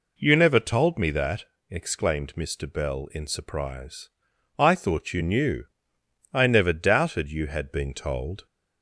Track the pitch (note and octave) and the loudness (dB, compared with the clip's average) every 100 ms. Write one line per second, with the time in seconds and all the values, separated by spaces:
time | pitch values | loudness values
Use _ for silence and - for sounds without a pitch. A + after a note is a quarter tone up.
0 | _ _ D3 D3+ E3+ B2 - A#2 E3 - | _ _ 4 6 6 4 2 2 2 2
1 | D#2+ C#2+ C#2 F#2+ - _ _ E2+ - - | 0 0 -2 -4 -8 _ _ -10 -8 -2
2 | F#2+ D2+ D2 - D#2 - C#2+ D#2+ D2 C2+ | 0 0 -4 -8 -8 -8 -8 -4 -4 -4
3 | C#2+ D#2 D2+ - - D2+ C#2 C2 C2 - | -8 -10 -8 -10 -8 -6 -6 -8 -14 -16
4 | - _ _ _ _ - D3+ F3+ - D2+ | -20 _ _ _ _ 2 2 4 0 -2
5 | - F2+ E2+ A2 D3 C2+ - _ _ _ | -2 -4 -2 0 -2 -4 -10 _ _ _
6 | _ _ _ C3 B2+ A2+ F2 E2 F#2+ A2+ | _ _ _ 0 4 6 4 2 4 4
7 | E3 - D2 D#2 D2+ D2+ C2+ C#2+ C#2 - | 2 -2 -6 -4 -4 -6 -6 -6 -6 -6
8 | C#2+ B1+ C2+ F#2 _ _ _ _ | -6 -6 -6 -10 _ _ _ _